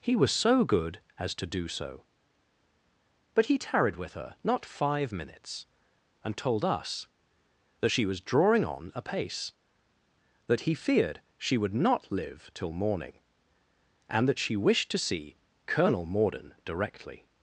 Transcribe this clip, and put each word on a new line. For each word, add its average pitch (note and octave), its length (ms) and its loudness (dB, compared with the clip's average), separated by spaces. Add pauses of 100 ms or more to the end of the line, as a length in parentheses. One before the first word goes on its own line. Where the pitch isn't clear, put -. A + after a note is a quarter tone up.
He B3 140 2
was D#3+ 160 6
so A#3+ 340 4
good E2+ 340 0 (200)
as F#2 160 -4
to - 100 -6
do F2 220 -4
so; C#2 360 -10 (1300)
but A3+ 100 6
he C#4 140 2
tarried A#2+ 380 2
with E2+ 160 -8
her C2 300 -12
not - 220 0
five C#3+ 460 -2
minutes; - 560 -10 (560)
and G#2+ 120 -4
told A#2 300 -2
us, C3 400 -4 (760)
that A#2+ 80 2
she A2 200 2
was F#2+ 140 -2
drawing F#3+ 440 4
on D#2 300 -8
apace; - 580 -6 (920)
that A#2+ 140 2
he D#3+ 140 0
feared C#3+ 460 0 (160)
she - 220 0
would G2+ 160 0
not G3 380 0
live D2 420 -6
till E2+ 180 -6
morning; F2 420 -2 (920)
and A#2+ 200 2
that C#3+ 100 2
she - 180 -2
wished E3 340 2
to G3 80 -2
see D#2 380 -6 (300)
Colonel C3+ 400 2
Morden F#2+ 480 0 (100)
directly. E2+ 640 -6 (140)